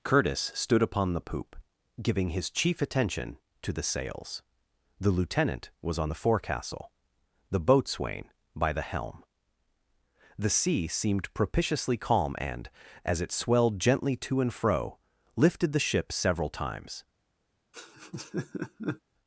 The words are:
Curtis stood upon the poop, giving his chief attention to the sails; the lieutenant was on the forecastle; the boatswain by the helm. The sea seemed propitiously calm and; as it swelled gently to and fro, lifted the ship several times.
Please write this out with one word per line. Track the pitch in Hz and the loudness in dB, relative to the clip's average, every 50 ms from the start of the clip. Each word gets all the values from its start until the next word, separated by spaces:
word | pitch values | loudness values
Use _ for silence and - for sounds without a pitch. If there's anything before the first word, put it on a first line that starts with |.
| _ | _
Curtis | - 135 143 107 80 67 - - - - | 6 4 6 6 4 0 0 -4 -6 -6
stood | - - - 117 113 | -8 2 4 4 4
upon | 113 - - 101 98 92 87 | 4 4 2 0 2 2 0
the | 80 | -2
poop, | - - - 69 - _ - - - _ _ _ _ _ _ - | -2 -4 -6 -6 -6 _ -14 -18 -18 _ _ _ _ _ _ -4
giving | 110 120 101 98 92 90 | -2 0 2 2 0 0
his | 80 92 87 - | 0 -2 -4 -4
chief | _ - - 170 175 - | _ 0 0 0 0 0
attention | 143 - - 135 123 92 - 73 60 57 - - _ _ _ _ | -2 0 0 0 0 0 -2 -4 -6 -6 -10 -14 _ _ _ _
to | - - | -6 -4
the | 80 78 76 | -2 -2 -2
sails; | - - 69 65 60 - - - - - - _ _ _ _ _ _ _ _ _ _ _ _ | -2 -4 -4 -4 -6 -8 -10 -12 -12 -14 -14 _ _ _ _ _ _ _ _ _ _ _ _
the | 92 101 | 2 2
lieutenant | 90 90 90 - - 151 160 113 67 55 - - _ _ | 4 4 2 2 2 0 2 2 0 -4 -8 -16 _ _
was | - 80 80 80 | -4 -4 0 0
on | 78 | 0
the | 76 73 - | -2 -2 0
forecastle; | - 113 113 101 - - - 60 - - - - - - _ _ _ _ _ _ _ _ _ _ _ _ | 2 2 2 2 0 -2 -4 -4 -4 -10 -12 -12 -14 -16 _ _ _ _ _ _ _ _ _ _ _ _
the | 98 92 | -4 0
boatswain | 78 123 135 139 - - - - 65 55 50 50 50 - _ _ _ _ _ | 6 6 6 6 4 0 -6 -4 -4 -6 -6 -8 -12 -16 _ _ _ _ _
by | 76 80 78 | -2 0 0
the | 76 78 | 0 -2
helm. | 76 - - 73 58 55 - - - _ _ _ _ _ _ _ _ _ _ _ _ _ _ _ _ _ _ _ _ - _ | -4 -4 -6 -6 -6 -6 -12 -16 -20 _ _ _ _ _ _ _ _ _ _ _ _ _ _ _ _ _ _ _ _ -18 _
The | - 101 104 | -2 0 0
sea | - - - 180 170 107 82 | 0 2 2 2 2 2 0
seemed | 80 - - - 107 101 98 - - _ | -2 -4 -2 0 2 0 0 -2 -4 _
propitiously | - 107 - - - 170 - 156 139 - - 123 | -2 -2 0 2 0 0 0 -2 -2 0 -2 -2
calm | 110 - - 120 101 80 71 67 - | -2 2 2 2 2 2 0 -4 -4
and; | 67 67 60 60 55 - _ - - - - - _ | -6 -6 -6 -8 -12 -14 _ -20 -20 -20 -20 -8 _
as | - 90 80 | -2 -2 -2
it | 87 - - | -2 -4 -6
swelled | - - - 120 120 120 117 107 92 | -6 0 2 4 4 4 4 2 2
gently | - 117 131 - - 139 127 - - - | 2 2 2 2 0 -2 -4 -4 -4 -2
to | 131 131 | 0 0
and | 127 120 - | 0 0 -2
fro, | - - 110 90 69 57 53 - _ _ _ _ _ _ _ _ | 0 2 2 2 2 -2 -6 -10 _ _ _ _ _ _ _ _
lifted | 113 131 175 - - - 156 143 | 4 4 4 4 2 -2 0 0
the | 147 - | 0 0
ship | - - 92 - - - | 2 0 0 0 -2 -6
several | - - 95 87 80 78 73 | 0 0 0 2 2 -2 -2
times. | - - 78 64 53 52 - - - - - _ _ _ _ _ _ _ _ _ _ _ _ _ _ - - - - - - - - - - - - - - - - - - - _ _ 214 190 143 - _ _ _ _ _ | -2 -4 -6 -6 -6 -8 -12 -14 -16 -16 -18 _ _ _ _ _ _ _ _ _ _ _ _ _ _ -20 -20 -20 -20 -20 -18 -14 -14 -14 -12 -6 -6 -6 -6 -6 -8 -10 -10 -10 _ _ -6 -6 -6 -6 _ _ _ _ _